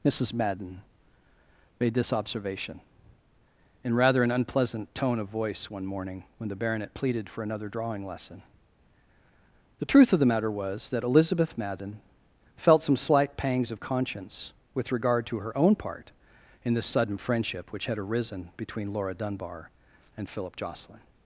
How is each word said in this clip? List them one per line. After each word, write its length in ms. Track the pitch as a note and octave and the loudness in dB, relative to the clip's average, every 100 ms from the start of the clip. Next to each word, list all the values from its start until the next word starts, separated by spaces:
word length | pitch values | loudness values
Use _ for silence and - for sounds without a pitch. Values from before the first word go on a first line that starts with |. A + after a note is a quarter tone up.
Missus 300 | D3 - B2 | 2 0 -2
Madden 480 | A#2+ G#2+ F#2+ F#2+ F#2 - _ _ _ _ _ _ _ _ _ | 0 -2 -2 -8 -14 -18 _ _ _ _ _ _ _ _ _
made 140 | A#2+ | 0
this 180 | A#2+ A#2+ | 0 0
observation 720 | A2+ G#2 A2+ G2+ G2 - D#2 _ _ - - _ _ _ _ _ _ | -2 -2 -6 -6 -6 -8 -12 _ _ -20 -20 _ _ _ _ _ _
in 100 | B2 | -2
rather 280 | A#2 C3 B2+ | 4 6 6
an 80 | A#2+ | 4
unpleasant 640 | B2 B2 C#3 B2 A2 G#2 | 2 0 0 0 -2 -8
tone 240 | - C3 A#2 | -4 -2 -2
of 100 | G2+ | -4
voice 400 | A2 A2 G2+ - | -4 -4 -4 -6
one 160 | G2+ | -6
morning 380 | F#2+ G2 F#2 F#2 - _ | -6 -6 -6 -10 -14 _
when 100 | A2 | -8
the 60 | |
baronet 400 | G2 A2+ A2 G2+ | -2 -2 -2 -4
pleaded 340 | - C3+ A#2 G2+ | -4 -2 -2 -6
for 140 | - | -8
another 260 | G#2+ G#2+ G#2+ | -6 -6 -6
drawing 360 | A2+ A2+ G#2 | -6 -6 -6
lesson. 360 | G2 F#2+ - G2 - _ _ _ _ _ _ _ _ _ _ _ _ _ | -8 -10 -10 -14 -20 _ _ _ _ _ _ _ _ _ _ _ _ _
The 80 | |
truth 260 | D3 C#4 B3+ | 6 8 10
of 80 | E3+ | 8
the 60 | |
matter 240 | B2+ A2+ A2 | 4 4 0
was 400 | G#2 G2 G#2 - | -2 -4 -6 -4
that 140 | B2 | -4
Elizabeth 520 | A#2+ C#3 D#3+ E3+ D#3+ | 6 6 6 2 0
Madden 440 | - G2+ F#2 G2 G#2+ _ _ _ _ _ - | -2 -6 -6 -8 -12 _ _ _ _ _ 0
felt 260 | - D#3+ | 6 6
some 140 | - C3+ | 6 0
slight 400 | - C#3+ C#3+ - | 4 4 4 -2
pangs 320 | C3+ B2+ A#2+ | 0 0 0
of 100 | A2+ | -4
conscience 760 | - B2+ B2+ G#2 F#2+ - - - _ | -2 -2 -2 -6 -12 -12 -14 -18 _
with 180 | C3 - | -6 -2
regard 360 | A#2+ B2 A#2+ A2+ | 0 2 2 0
to 120 | A2+ | -6
her 160 | G2 | -4
own 200 | C3+ E3+ | 4 4
part 360 | G#3+ F#2+ - - - _ - - - | 4 -2 -10 -16 -20 _ -20 -20 -8
in 80 | A#2+ | -2
this 140 | A#2 - | 0 2
sudden 300 | B2+ A2 G2+ | 0 0 -2
friendship 540 | - A#2 A2 F2+ - | -2 0 -2 -6 -10
which 140 | G#2 | -8
had 140 | - G#2+ | -6 -6
arisen 500 | G2 A#2 A2 F#2+ F2 - | -2 -4 -4 -8 -12 -12
between 360 | A2 A2 G2+ | -8 -6 -6
Laura 200 | G#2 G2 | -4 -4
Dunbar 560 | F#2 G#2+ G2 F2 E2+ D#2+ _ _ _ _ - | -4 -6 -6 -8 -12 -16 _ _ _ _ -10
and 100 | G2+ | -8
Philip 280 | - F#2 | -8 -8
Jocelyn. 460 | - F2 D#2+ - - _ _ | -8 -8 -8 -14 -18 _ _